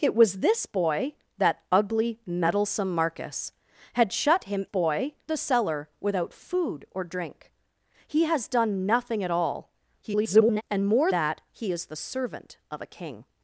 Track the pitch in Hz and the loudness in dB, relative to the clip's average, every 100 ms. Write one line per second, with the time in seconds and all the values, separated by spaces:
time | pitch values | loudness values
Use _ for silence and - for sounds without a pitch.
0 | 277 226 220 190 285 453 - 196 170 151 | 2 6 4 4 0 2 0 0 0 0
1 | 277 _ _ - 180 - _ 185 202 220 | -4 _ _ 0 0 0 _ 0 2 -2
2 | 233 226 - 175 165 202 202 - 190 170 | -2 -6 -6 0 0 0 -2 -2 -2 -2
3 | 160 - 135 - - _ _ _ - - | -2 -4 -8 -8 -8 _ _ _ -8 0
4 | 220 - 285 359 202 196 196 190 165 151 | 0 2 2 2 0 -6 -2 0 0 0
5 | 285 _ - 311 - 240 196 151 147 _ | -4 _ -6 -4 0 0 0 -2 -6 _
6 | 202 190 170 - - 359 311 147 - 190 | -2 -2 -4 -8 -4 -2 -2 -4 -8 -8
7 | 180 180 170 - - _ _ _ _ _ | -6 -6 -6 -10 -20 _ _ _ _ _
8 | _ 302 320 311 - 247 226 196 190 240 | _ 0 2 0 0 0 0 -2 0 0
9 | - 220 185 175 160 143 - _ _ _ | 0 -4 -2 0 0 -4 -12 _ _ _
10 | - 208 220 196 220 214 - 196 196 226 | -4 -2 4 6 6 0 -2 -2 2 2
11 | 330 180 151 - _ - 220 170 - 156 | 4 2 -2 -4 _ -8 -4 -4 -4 -6
12 | - 262 247 147 - - _ 147 - - | -4 -4 -6 -8 -14 -20 _ -12 -12 -10
13 | 170 107 - _ | -10 -10 -16 _